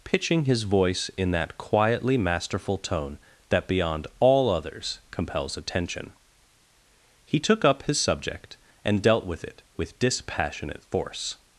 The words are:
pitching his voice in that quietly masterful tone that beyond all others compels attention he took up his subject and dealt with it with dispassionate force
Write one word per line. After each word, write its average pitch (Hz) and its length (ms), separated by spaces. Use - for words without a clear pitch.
pitching 165 420
his 123 180
voice 92 460
in 92 220
that 82 260
quietly 113 600
masterful 92 600
tone 73 420
that 90 180
beyond 82 400
all 131 300
others - 500
compels 76 460
attention - 560
he - 160
took 220 240
up 139 200
his - 180
subject - 560
and 104 200
dealt 110 240
with 85 180
it - 180
with - 240
dispassionate - 920
force - 500